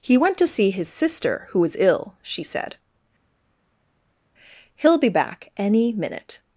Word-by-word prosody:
"He 250 -1 +4
went 370 +7 +2
to 355 -3 +5
see 205 -10 +4
his 180 -4 -4
sister 405 +11 -1
who 190 - -2
was 170 -2 +1
ill," - - +1
she - - -7
said. - - -6 2.0
"He'll 315 +1 +4
be 250 - +3
back - - -3
any 220 +4 +1
minute." 215 - -9
250 Hz, 145 wpm, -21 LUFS, 200-330 Hz, 2.0 s, to